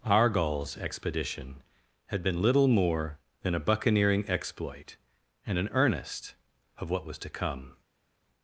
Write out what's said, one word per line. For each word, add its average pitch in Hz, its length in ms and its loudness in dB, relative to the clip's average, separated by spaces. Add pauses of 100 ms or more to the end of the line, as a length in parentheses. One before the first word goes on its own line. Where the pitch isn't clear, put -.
Argall's 98 720 2
expedition 76 840 -6 (460)
had 95 160 -4
been 90 200 0
little 131 280 4
more 82 500 2 (220)
than 90 120 0
a 85 60 0
buccaneering 101 720 2
exploit - 680 -6 (500)
and 95 140 0
an 92 140 0
earnest 123 640 -2 (420)
of 82 120 -8
what 87 160 -2
was 76 140 -10
to 80 100 -10
come. 69 460 -6 (680)